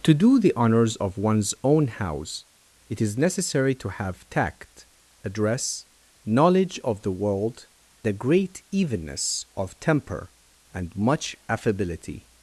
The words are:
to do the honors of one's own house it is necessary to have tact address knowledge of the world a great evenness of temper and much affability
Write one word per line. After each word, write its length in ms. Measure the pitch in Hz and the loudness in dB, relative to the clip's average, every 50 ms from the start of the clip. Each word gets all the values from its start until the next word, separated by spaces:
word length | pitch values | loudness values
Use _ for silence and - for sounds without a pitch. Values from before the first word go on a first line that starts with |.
| - | 6
to 100 | 160 156 | 4 6
do 260 | 147 196 240 269 262 | 6 6 6 6 6
the 140 | 196 170 - | 4 4 2
honors 400 | 120 120 113 113 117 117 113 - | 4 4 4 6 4 4 2 0
of 220 | - 98 95 90 | -4 -6 -6 -4
one's 360 | 95 101 110 107 107 101 - - _ - | -2 0 2 2 2 0 0 -4 _ 2
own 240 | 135 151 160 151 | 2 4 4 2
house 580 | 120 107 - 107 87 76 73 78 - - - - _ _ _ _ _ _ _ _ _ | 0 -4 -6 -6 -6 -6 -6 -8 -10 -12 -14 -16 _ _ _ _ _ _ _ _ _
it 120 | 113 - | -4 -2
is 160 | 113 104 101 | -2 -2 0
necessary 580 | 123 151 185 - - 180 - - 143 135 135 131 | 0 0 0 0 -2 -6 -2 0 0 2 0 0
to 140 | 127 - 101 | -2 -6 -8
have 380 | 90 - 101 95 90 - - _ | -6 -4 -6 -6 -6 -10 -16 _
tact 580 | - 151 123 80 - _ - _ _ - - _ _ _ _ _ _ _ - | -2 -2 -2 -2 -4 _ -20 _ _ -20 -20 _ _ _ _ _ _ _ -12
address 600 | 104 95 107 104 107 117 135 - - - - - _ _ _ _ _ _ _ _ | -8 -2 0 0 0 0 -2 -4 -6 -6 -8 -12 _ _ _ _ _ _ _ _
knowledge 540 | 107 110 131 156 180 180 185 190 185 - - - | 0 4 4 6 6 4 4 2 0 -4 -6 -4
of 200 | 123 107 98 - | -4 -4 -2 -4
the 80 | 104 | -6
world 560 | 92 90 104 104 98 98 104 113 117 - - _ _ _ _ _ _ _ - | -4 -2 -2 -2 0 0 -2 -4 -6 -8 -20 _ _ _ _ _ _ _ -4
a 80 | 113 98 | -4 -4
great 500 | 104 120 127 160 190 196 180 - - _ _ | -2 0 2 2 2 2 -2 -8 -16 _ _
evenness 720 | - 196 190 151 113 90 78 76 69 - - - - - - _ _ | -2 -2 0 0 -2 -4 -6 -8 -8 -6 -6 -4 -6 -6 -8 _ _
of 240 | - 98 92 - _ | -6 -6 -6 -8 _
temper 520 | - 165 156 143 - - - - - - _ _ _ _ _ _ _ _ - | 0 2 2 2 0 -4 -10 -10 -10 -12 _ _ _ _ _ _ _ _ -10
and 220 | 92 90 82 - | -8 -8 -8 -4
much 400 | 95 104 120 151 160 - - - _ _ | 0 2 2 2 0 -2 -10 -12 _ _
affability 800 | - 113 110 - 120 104 98 101 87 82 - - - 73 - - _ _ _ | -6 -6 -2 0 -2 -2 0 -4 -6 -6 -8 -10 -14 -14 -14 -16 _ _ _